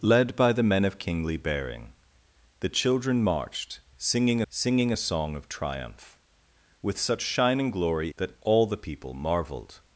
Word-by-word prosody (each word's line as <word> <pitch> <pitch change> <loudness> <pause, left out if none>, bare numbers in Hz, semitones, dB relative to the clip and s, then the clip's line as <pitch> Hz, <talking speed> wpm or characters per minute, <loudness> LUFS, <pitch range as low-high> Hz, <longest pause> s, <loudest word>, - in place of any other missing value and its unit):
Led 120 +4 +5
by 125 -2 +6
the 120 +1 +2
men 100 -3 +4
of 100 0 0
kingly 80 -4 -3
bearing 70 -6 -5 0.7
the - - -2
children 125 -1 +2
marched, - - -2 0.2
singing 120 - +3
singing 125 -1 +2
a 110 - 0
song 75 -3 -2
of 70 - -14
triumph, 70 -3 -8 0.6
with - - -3
such - - +1
shining 130 +1 +2
glory 80 -4 -1
that 95 - -5
all 110 +1 +5
the 105 -1 -3
people 70 -4 -11
marveled. 80 +4 -4
100 Hz, 150 wpm, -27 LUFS, 80-120 Hz, 0.7 s, by